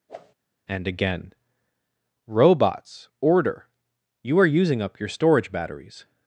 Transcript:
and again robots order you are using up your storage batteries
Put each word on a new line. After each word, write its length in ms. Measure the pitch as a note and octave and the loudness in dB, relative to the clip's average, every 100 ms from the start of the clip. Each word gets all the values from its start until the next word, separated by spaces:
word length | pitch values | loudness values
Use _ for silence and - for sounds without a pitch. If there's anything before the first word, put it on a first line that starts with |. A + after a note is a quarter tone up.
| _ - _ _ _ _ - | _ -20 _ _ _ _ -12
and 180 | G2 F#2 | -8 -8
again 460 | F2+ F#2+ F2 F2 _ _ _ _ _ _ _ _ _ - | -4 -4 -4 -10 _ _ _ _ _ _ _ _ _ -4
robots 840 | G#2+ D3+ D#3+ G#2 - - - - _ | 4 4 4 0 -2 -18 -20 -20 _
order 460 | D3 F3+ A#2 - _ _ _ _ _ _ | 2 2 0 -6 _ _ _ _ _ _
you 160 | A#2+ E3+ | -2 2
are 80 | F3 | 2
using 360 | D3+ F#3 B2 | 2 0 -2
up 180 | G2 _ | -4 _
your 80 | G#2 | -10
storage 420 | - D#3+ C#3+ F#2+ | 0 2 2 0
batteries 540 | F2+ D#2 D2 F2+ - _ _ | -8 -8 -12 -16 -20 _ _